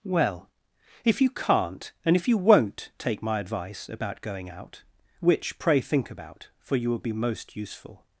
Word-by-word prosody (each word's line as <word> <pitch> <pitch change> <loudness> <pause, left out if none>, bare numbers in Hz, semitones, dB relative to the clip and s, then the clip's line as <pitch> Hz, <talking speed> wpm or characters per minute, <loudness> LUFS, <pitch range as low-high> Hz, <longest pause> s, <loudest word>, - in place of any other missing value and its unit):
"Well; 165 - 0 0.5
if 235 +3 +3
you 265 - +6
can't, 260 - 0
and 165 +1 +6
if 180 - 0
you 235 -2 +5
won't 185 - +5
take 110 -4 -3
my 110 -1 -1
advice 95 -1 -7
about - - -6
going 95 -3 -7
out; 90 0 -15 0.4
which, 175 -1 +2
pray, 150 -5 +4
think 135 -4 -1
about, - - -14
for - - -2
you 120 -2 0
will 120 -1 0
be 115 -1 -4
most 115 +1 -4
useful. 105 -1 -10
120 Hz, 175 wpm, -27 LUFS, 105-175 Hz, 0.5 s, you